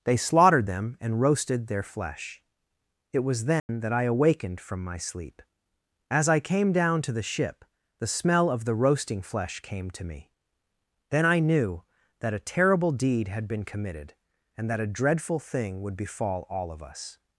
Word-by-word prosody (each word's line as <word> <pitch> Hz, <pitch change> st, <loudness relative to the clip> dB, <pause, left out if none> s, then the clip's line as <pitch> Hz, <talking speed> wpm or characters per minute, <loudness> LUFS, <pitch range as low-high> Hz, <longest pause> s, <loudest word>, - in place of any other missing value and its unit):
They 125 Hz, 0 st, +3 dB
slaughtered 165 Hz, -, +7 dB
them 100 Hz, +6 st, -5 dB
and 115 Hz, 0 st, -2 dB
roasted 130 Hz, -4 st, +2 dB
their 100 Hz, -1 st, -3 dB
flesh. 95 Hz, -7 st, -9 dB, 0.7 s
It -, -, +1 dB
was 125 Hz, -3 st, -1 dB
then 150 Hz, -8 st, 0 dB
that 110 Hz, 0 st, -3 dB
I 120 Hz, +1 st, +2 dB
awakened 120 Hz, -, +2 dB
from 95 Hz, -3 st, -9 dB
my 90 Hz, -1 st, -8 dB
sleep. 85 Hz, -3 st, -9 dB, 0.7 s
As 150 Hz, +4 st, +3 dB
I 160 Hz, -2 st, +6 dB
came 195 Hz, +6 st, +1 dB
down 165 Hz, -3 st, +3 dB
to 135 Hz, -, -4 dB
the 115 Hz, -1 st, -3 dB
ship -, -, -4 dB, 0.4 s
the 115 Hz, -, -4 dB
smell 175 Hz, -, +3 dB
of 115 Hz, -2 st, -3 dB
the 115 Hz, -1 st, 0 dB
roasting 125 Hz, -4 st, +1 dB
flesh -, -, -6 dB
came 95 Hz, -2 st, -9 dB
to 95 Hz, 0 st, -11 dB
me. 80 Hz, -2 st, -13 dB, 0.8 s
Then 150 Hz, +3 st, +3 dB
I 170 Hz, 0 st, +5 dB
knew 140 Hz, -, +1 dB, 0.4 s
that 115 Hz, -1 st, -3 dB
a 105 Hz, -, -4 dB
terrible 180 Hz, -, +3 dB
deed 125 Hz, -5 st, 0 dB
had 110 Hz, +3 st, -6 dB
been 105 Hz, -1 st, -5 dB
committed 95 Hz, -8 st, -9 dB, 0.4 s
and 115 Hz, +1 st, -5 dB
that 115 Hz, -1 st, -1 dB
a 110 Hz, -, -1 dB
dreadful 150 Hz, -, 0 dB
thing 110 Hz, -9 st, -6 dB
would 100 Hz, -2 st, -8 dB
befall 100 Hz, -3 st, -5 dB
all 90 Hz, -3 st, -6 dB
of 80 Hz, -1 st, -15 dB
us.' 75 Hz, -1 st, -12 dB
115 Hz, 180 wpm, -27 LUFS, 100-150 Hz, 0.8 s, slaughtered